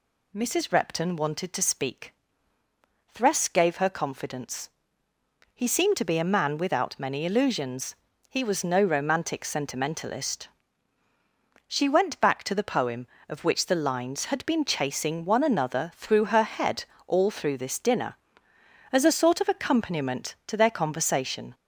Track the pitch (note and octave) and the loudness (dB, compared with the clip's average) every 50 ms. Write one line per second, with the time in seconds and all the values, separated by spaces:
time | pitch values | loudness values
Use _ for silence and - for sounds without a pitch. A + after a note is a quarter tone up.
0 | _ _ _ _ _ _ - G3+ A#3 - - F4 - - - E3 - - - - | _ _ _ _ _ _ -6 -4 -4 -2 -2 -4 -2 2 2 2 2 0 -4 -4
1 | E3 F3+ F3+ D#3 D3+ D3+ D#3 - F#3+ F3+ - - F3+ - - _ C#3+ B2+ - _ | -2 -2 -2 -2 -2 -2 -2 -4 -8 -6 -4 -2 0 -2 0 _ -4 -6 -6 _
2 | - - _ _ _ _ _ _ _ _ _ _ _ _ _ _ _ _ _ _ | -20 -20 _ _ _ _ _ _ _ _ _ _ _ _ _ _ _ _ _ _
3 | _ _ _ - A3 C#4+ D#4+ - - - _ F3+ E3+ F3 E3+ - F#3+ F#3+ F#3+ - | _ _ _ 4 4 4 4 4 -2 0 _ 4 2 2 2 0 -2 -2 0 -2
4 | D#3 C#3 C3+ - - B2+ - B2+ A#2+ - - - - - _ _ _ _ _ _ | -4 -4 -4 -8 -10 -8 -8 -10 -10 -10 -12 -12 -12 -16 _ _ _ _ _ _
5 | _ _ _ _ _ _ _ _ _ _ _ _ B3 A#3+ - - F4 G#4 G4 - | _ _ _ _ _ _ _ _ _ _ _ _ -2 -2 0 2 2 2 2 2
6 | - - E3 D#3+ E3 F3+ G3+ G3 D#3 C#3+ D3 D3+ F3 F#3 D3 B2 B2+ - - - | 0 0 0 0 2 2 2 2 2 0 -2 -2 -2 -2 0 0 0 -2 -4 -8
7 | C#3 C3 C3+ C#3+ D#3 F3 G3 A#3+ C#4 C4+ G#3+ - C#3+ C3 B2+ C3 - - - _ | -8 -6 -6 -4 -4 0 2 2 2 2 0 -2 -6 -6 -6 -8 -10 -12 -14 _
8 | _ _ _ _ _ _ _ C4 C4 G#3+ G3 - - F3 F3 F#3+ G#3 F#3 D#3 C#3+ | _ _ _ _ _ _ _ -4 -2 -2 -2 -2 0 2 4 4 4 4 2 0
9 | C#3+ D3+ D#3 E3+ D#3+ - D#3 - - - - D3+ D3 - - B2+ C3 D3 D#3+ - | 2 0 0 0 0 -4 -8 -8 -8 -6 -4 -4 -4 -4 -4 -4 -4 -4 -4 -6
10 | - - - C3+ C3 - - - - - _ _ _ _ _ _ _ _ _ _ | -8 -8 -8 -6 -6 -6 -8 -8 -12 -20 _ _ _ _ _ _ _ _ _ _
11 | _ _ _ _ _ _ _ _ _ _ _ _ _ _ - - D4 C#4 C4+ E4+ | _ _ _ _ _ _ _ _ _ _ _ _ _ _ -2 0 0 4 4 4
12 | G4 E4+ - _ - G3+ - - - - G3+ G3+ G#3 - - D#3 B2+ A#2+ A#2 A#2+ | 2 2 0 _ 2 2 2 0 -4 -4 -4 -4 -4 0 0 0 0 0 -2 -6
13 | B2+ _ _ - - - D3+ - - E3 - - - - F#3 E3+ D3 C#3 C3 B2 | -10 _ _ -20 -14 -14 -12 0 0 0 2 2 0 0 0 0 0 0 -2 -2
14 | B2 B2+ C#3 - - - C#4 C4 - - D#4+ D#4+ C#4+ - - - C#3+ C#3 - - | -4 -6 -6 -8 -4 -4 -4 -4 -2 -2 0 0 0 -2 0 0 -2 -2 -2 -4
15 | - D3+ D#3+ E3 E3 F3+ G#3 B3 D4+ D#4 A#3 D#3 C3 B2+ - B2+ D#3 E3+ - - | -4 -4 -4 -4 0 2 2 2 4 2 2 2 2 0 0 -4 -4 -4 -10 -16
16 | - - G#3+ G#3+ G#3+ F#3+ G#3+ A3 A3 - - - D4+ - A2+ - - _ - - | 0 4 4 4 4 4 4 2 2 2 -2 -2 -2 -2 -2 -2 -8 _ -20 -20
17 | - - - F#3 F#3+ G#3 - - - D3+ C#3 B2+ B2+ C3 - - - A#3 B3 F3+ | -4 0 2 2 2 2 0 -2 -2 -2 -2 -2 -6 -6 -6 -2 0 0 2 2
18 | A2+ G#2+ - _ _ _ _ _ _ _ _ _ _ - - - - - - C4 | -2 -6 -8 _ _ _ _ _ _ _ _ _ _ -20 -20 -20 -10 0 0 4
19 | C4 D#4+ - - - E4 F4 - G4 - F#4+ - - - C#4+ A#3 - - F3 D3+ | 4 4 4 6 4 4 4 4 0 -2 -2 -2 0 2 2 2 2 0 -4 -4
20 | C#3 C3 B2+ C#3 - - - _ _ - - G3+ A3 A3+ A3 - E3 D3+ C#3+ D#3+ | -2 -4 -4 -6 -8 -12 -16 _ _ -8 2 4 4 4 4 0 -2 -2 -2 -2
21 | - - E3 C#3 C3 - - - A#2 B2 B2 _ _ | -2 0 0 0 -2 -4 -8 -8 -10 -14 -16 _ _